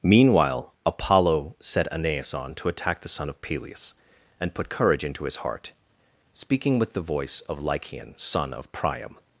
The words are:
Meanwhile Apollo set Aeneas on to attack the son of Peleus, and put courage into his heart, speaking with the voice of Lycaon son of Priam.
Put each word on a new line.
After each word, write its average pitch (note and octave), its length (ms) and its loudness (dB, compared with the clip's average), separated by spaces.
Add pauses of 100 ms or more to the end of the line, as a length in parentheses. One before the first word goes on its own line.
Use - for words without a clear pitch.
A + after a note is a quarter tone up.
Meanwhile F2+ 680 6 (100)
Apollo E2+ 760 2
set - 300 0
Aeneas D#2+ 420 -2
on C#2 220 -8
to - 140 -4
attack E2+ 320 -4
the - 80 -8
son D2 200 -6
of - 120 -12
Peleus, - 520 -8 (460)
and F2 160 -4
put - 120 -4
courage E2 380 2
into C#2+ 200 -6
his C2+ 120 -6
heart, - 360 -8 (600)
speaking C3+ 460 0
with A2+ 140 0
the F#2+ 80 -4
voice D2 400 -4
of D2 200 -8
Lycaon C#2+ 560 -6
son C#2+ 340 -2
of B1 200 -12
Priam. - 460 -4 (240)